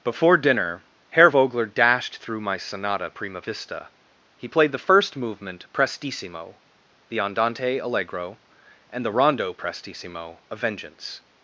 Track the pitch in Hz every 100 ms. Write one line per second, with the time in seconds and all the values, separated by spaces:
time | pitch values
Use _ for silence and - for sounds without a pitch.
0 | 123 - 165 175 139 120 87 87 _ _
1 | _ - 170 139 131 120 110 113 120 123
2 | - - - 110 104 95 - 98 101 98
3 | 85 - 101 92 113 110 - 80 78 _
4 | _ _ _ _ 120 160 156 135 - 190
5 | 202 139 120 98 98 90 - - 131 -
6 | 143 - 95 85 92 - _ _ _ _
7 | _ 113 101 101 113 117 127 131 117 117
8 | 92 92 87 110 _ _ _ _ _ 123
9 | 113 110 147 131 98 90 87 - - 87
10 | 90 85 82 85 _ 107 113 98 78 76
11 | - - _ _